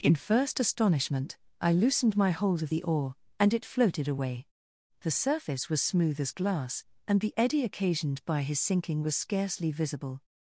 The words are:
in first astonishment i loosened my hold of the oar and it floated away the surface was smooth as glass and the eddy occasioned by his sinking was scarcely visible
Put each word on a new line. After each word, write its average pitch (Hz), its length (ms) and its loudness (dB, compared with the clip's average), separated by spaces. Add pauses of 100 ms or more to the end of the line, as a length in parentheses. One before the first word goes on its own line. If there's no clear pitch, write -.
in 170 120 6
first 247 440 0
astonishment 156 760 0 (240)
i 170 120 4
loosened 208 440 2
my 196 140 4
hold 175 320 0
of 151 80 -4
the 156 160 -2
oar 147 320 -2 (240)
and 202 120 6
it 233 120 -2
floated 170 420 0
away 135 400 -4 (540)
the 165 100 -2
surface 254 580 -2
was 156 140 -2
smooth 156 380 0
as 135 100 -2
glass 180 560 -4 (220)
and 202 120 4
the 208 160 -2
eddy 254 300 0
occasioned 165 640 -2
by 151 160 0
his 143 180 -2
sinking 165 400 0
was 151 160 -2
scarcely 190 540 -2
visible 143 500 -4 (200)